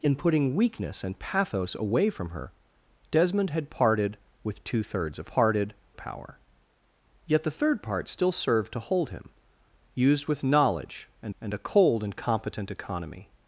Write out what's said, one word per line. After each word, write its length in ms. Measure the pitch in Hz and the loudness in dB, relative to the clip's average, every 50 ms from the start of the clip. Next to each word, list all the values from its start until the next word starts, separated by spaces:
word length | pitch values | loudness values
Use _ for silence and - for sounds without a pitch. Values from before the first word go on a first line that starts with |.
In 140 | - 147 139 | 4 2 2
putting 400 | 143 - 170 160 151 143 131 131 | 4 2 2 4 4 2 2 4
weakness 480 | 175 233 233 - - 98 76 - - - | 2 2 2 2 -2 -6 -4 -4 -4 -4
and 160 | 95 95 _ | -6 -6 _
pathos 560 | - - - 190 196 - - 98 92 87 - | -8 -2 -2 -2 0 0 -2 -2 -2 -2 -4
away 340 | - 110 101 107 135 196 220 | -4 -2 0 2 2 2 2
from 220 | - - 98 85 | 0 -4 -8 -6
her 200 | 80 73 65 - _ _ _ _ _ _ _ _ _ _ _ _ | -6 -8 -10 -10 _ _ _ _ _ _ _ _ _ _ _ _
Desmond 400 | - 156 180 180 180 202 196 175 | 2 2 2 4 2 0 0 0
had 180 | 143 165 147 - | -2 -4 -6 -6
parted 480 | - - 131 113 110 107 104 101 107 - _ _ _ _ _ | 0 2 4 4 4 4 2 -2 -2 -8 _ _ _ _ _
with 200 | 110 101 - _ | -6 -6 -6 _
two 200 | - - 113 107 | -2 -2 -2 -2
thirds 360 | - - 98 85 78 73 - | -2 -2 -2 -2 -4 -4 -8
of 100 | 87 | -12
parted 480 | - - 135 117 110 107 104 101 107 - _ _ _ _ | -2 2 4 4 4 4 2 0 -2 -4 _ _ _ _
power. 460 | - - - 55 - - - - _ _ _ _ _ _ _ _ _ _ _ _ _ _ _ _ _ _ | -12 -12 -10 -10 -10 -12 -16 -18 _ _ _ _ _ _ _ _ _ _ _ _ _ _ _ _ _ _
Yet 160 | - 151 156 156 | 0 0 0 0
the 140 | 160 - | -2 -4
third 260 | - 294 311 294 208 - | 0 0 0 0 -2 -2
part 260 | 107 101 90 78 - | -4 -4 -4 -4 -6
still 220 | - - 180 180 | -4 -2 -2 0
served 420 | 175 - - - 117 113 104 - - | 0 -2 0 2 2 2 0 -2 -8
to 60 | 117 | -10
hold 320 | - - 190 185 160 - | -4 -2 -2 -2 -2 -2
him, 180 | - - - - _ _ _ _ _ _ _ _ _ _ _ _ _ | -6 -12 -12 -16 _ _ _ _ _ _ _ _ _ _ _ _ _
used 340 | 127 123 135 147 143 - | 2 4 4 4 2 0
with 160 | - 151 - - | -4 -4 0 0
knowledge 680 | 131 143 151 143 113 92 78 62 - - - - _ _ _ | 2 4 4 4 4 2 -2 -6 -10 -14 -16 -16 _ _ _
and 140 | - 107 101 _ | -10 -10 -10 _
and 140 | - 104 101 | -6 -6 -6
a 60 | 98 | -6
cold 440 | _ - - 208 190 151 117 110 107 | _ 2 4 6 6 6 4 2 -2
and 120 | 101 98 | -4 -6
competent 560 | - - - 113 107 - 107 - - 101 - | -6 -2 -2 -2 -2 -2 -6 -6 -6 -6 -6
economy. 600 | 101 - - - 95 87 85 80 - 95 95 _ _ _ _ | -8 -10 -8 -6 -6 -6 -6 -8 -10 -14 -16 _ _ _ _